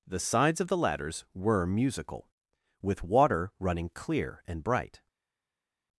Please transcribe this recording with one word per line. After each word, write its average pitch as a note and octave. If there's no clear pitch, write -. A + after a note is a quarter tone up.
The F2+
sides C#3+
of F#3
the F#3+
ladders D#2+
were F#2
musical F#2+
with F#2+
water, F#2+
running F2
clear -
and D#2+
bright. G#2